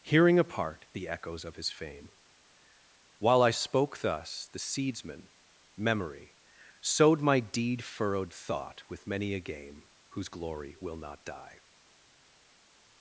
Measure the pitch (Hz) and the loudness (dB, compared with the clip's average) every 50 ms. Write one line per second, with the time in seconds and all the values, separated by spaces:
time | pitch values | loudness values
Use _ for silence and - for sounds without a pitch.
0 | _ - 147 156 170 175 175 175 170 175 - - 85 78 78 - - _ - 98 | _ 4 6 8 8 8 8 6 4 2 0 -4 -4 -4 -6 -10 -20 _ -10 -10
1 | 90 80 82 82 - 85 85 82 82 82 80 - 80 - - - 82 76 71 69 | -6 -6 -6 -6 -6 -10 -10 -8 -10 -12 -12 -8 -8 -8 -8 -8 -12 -12 -12 -14
2 | 69 - _ _ _ _ _ _ _ _ _ _ _ _ _ _ _ _ _ _ | -18 -20 _ _ _ _ _ _ _ _ _ _ _ _ _ _ _ _ _ _
3 | _ _ _ _ 101 113 127 127 123 117 110 - - - - 131 143 143 - - | _ _ _ _ 4 6 8 8 6 6 4 0 -4 0 2 2 2 0 -2 -4
4 | - 104 80 76 - - - - - - - - - - - 139 135 135 117 - | -2 -2 -2 -2 -6 -10 -12 -14 -14 -12 -12 -10 -8 -6 -6 -4 -4 -4 -4 -6
5 | - 85 71 76 - - _ _ _ _ _ _ _ _ _ - 107 113 113 104 | -12 -12 -14 -14 -18 -20 _ _ _ _ _ _ _ _ _ -2 0 2 2 2
6 | 92 78 69 69 - - _ _ _ _ _ - - - - - - - - - | -2 -6 -8 -14 -18 -20 _ _ _ _ _ -20 -20 -20 -20 -8 -6 -4 4 8
7 | 156 156 160 151 147 147 139 131 113 101 - 120 117 120 123 120 117 - - - | 8 8 8 6 4 4 4 4 2 0 -4 -2 0 0 -2 -4 -6 -12 -6 -2
8 | 110 101 98 98 95 87 - - - - - 71 65 57 - - - - 90 - | -2 0 0 0 -2 -4 -8 -14 -6 -4 -4 -4 -4 -8 -14 -18 -14 -14 -14 -12
9 | - 101 101 98 101 101 98 95 87 - 78 73 71 69 73 73 76 _ _ _ | -6 -6 -4 -2 -2 -2 -4 -4 -6 -8 -10 -10 -12 -16 -18 -18 -20 _ _ _
10 | _ _ - 101 92 - - 87 82 82 78 76 73 71 73 - 92 87 80 82 | _ _ -8 -8 -8 -8 -8 -8 -8 -6 -6 -8 -10 -12 -12 -10 -10 -10 -8 -8
11 | 78 73 71 - _ - 69 65 65 - - - _ _ _ _ _ _ _ _ | -10 -12 -14 -12 _ -14 -12 -12 -16 -18 -20 -20 _ _ _ _ _ _ _ _
12 | _ _ _ _ _ _ _ _ _ _ _ _ _ _ _ _ _ _ _ _ | _ _ _ _ _ _ _ _ _ _ _ _ _ _ _ _ _ _ _ _